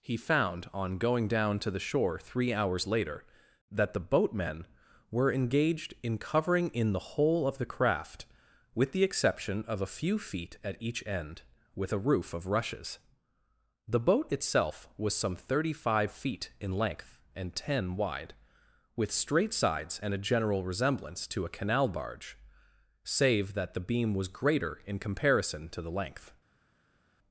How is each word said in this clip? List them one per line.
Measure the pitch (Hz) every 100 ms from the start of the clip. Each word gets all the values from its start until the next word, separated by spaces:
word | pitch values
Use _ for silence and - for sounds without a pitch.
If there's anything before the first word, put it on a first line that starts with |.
He | - 113
found, | - 156 101 87 -
on | 98 95 92
going | 117 123 107
down | 113 107 101
to | -
the | 95
shore | - 143 98 82
three | - 123 123
hours | 107 101 92 95
later, | 113 92 73 - - _ _ _
that | 104 104
the | 98
boatmen | 85 147 214 104 82 78 - - _ - _
were | 113 135
engaged | 131 123 139 156 160 - -
in | 127 110
covering | - 156 165 175 175
in | 120 110
the | 95 - -
whole | 151 165 135
of | -
the | 123
craft, | - 123 80 - - - - _ _ _ 110
with | 131
the | 185
exception | 190 - 113 - - 98
of | 110 104
a | -
few | - 165 208
feet | - 87 85 -
at | 101 92
each | 117 120 -
end, | 95 76 78 - _ _
with | - 95
a | 104
roof | 113 120 -
of | 87 92
rushes. | 104 - - - - _ _ _ _ _ _ _ _ -
The | 117
boat | 120 233 320
itself | 135 - 131 80 - - -
was | 107 -
some | 104 87
thirty | - 139 160
five | 147 117 107 107
feet | - 139 101 - -
in | 98
length | 95 110 76 - - _
and | - 90 -
ten | - 139 92 92
wide, | 98 69 82 - _ _ _ _ _ -
with | 104
straight | - - 147 214
sides | - 104 78 78 -
and | 104
a | 101
general | 101 117 110 98
resemblance | 92 92 131 139 71 85 -
to | 110
a | 85
canal | - 104 123 131
barge, | 82 60 60 - - - - _ _ _ _
save | - - 135 110 98
that | 98 90
the | -
beam | 90 120 113
was | 98 92
greater | - 139 151 82 -
in | - 98
comparison | 104 95 147 123 - 78 80
to | -
the | 82
length. | 90 78 - - - _ _ _ _ _ _ _ _ _